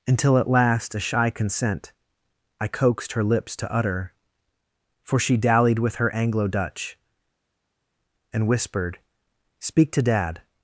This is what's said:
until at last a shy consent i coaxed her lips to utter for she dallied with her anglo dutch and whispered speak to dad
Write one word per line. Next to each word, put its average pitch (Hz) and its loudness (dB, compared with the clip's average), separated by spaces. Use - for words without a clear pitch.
until 131 4
at 120 0
last 120 2
a 107 -4
shy 117 -2
consent 107 -4
i 107 -4
coaxed - -2
her 113 0
lips 107 -2
to - -8
utter 95 -2
for 135 0
she 123 2
dallied 117 4
with 113 -2
her 117 -2
anglo 110 -2
dutch 95 -6
and 110 0
whispered 98 -2
speak - 2
to 143 2
dad 101 0